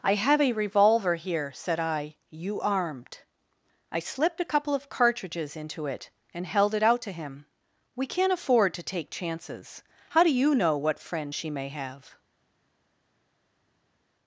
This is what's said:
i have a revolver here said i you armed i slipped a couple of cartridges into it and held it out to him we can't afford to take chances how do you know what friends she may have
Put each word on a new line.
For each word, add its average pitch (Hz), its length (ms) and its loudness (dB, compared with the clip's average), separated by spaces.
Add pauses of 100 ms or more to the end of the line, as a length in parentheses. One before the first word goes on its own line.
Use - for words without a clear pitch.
i 202 120 4
have 269 260 2
a 262 120 4
revolver 208 600 4
here 160 400 -4
said 165 260 -4
i 156 360 -4 (160)
you 180 280 -6
armed 175 600 -4 (720)
i 175 80 -2
slipped 320 420 -2
a 349 80 -2
couple 294 260 0
of 269 160 -4
cartridges 175 680 -2
into 156 300 -6
it - 220 -6 (240)
and 175 140 -6
held 202 260 2
it 214 100 0
out 240 200 4
to 202 100 -10
him 147 360 -10 (480)
we 262 100 -2
can't 370 280 0
afford 226 420 2
to 175 80 -10
take 180 260 -6
chances 160 720 -8 (300)
how 330 120 6
do 349 80 6
you 269 220 4
know 170 240 4
what 147 220 0
friends 147 360 -6
she - 160 -6
may 139 200 -4
have 139 480 -10 (2000)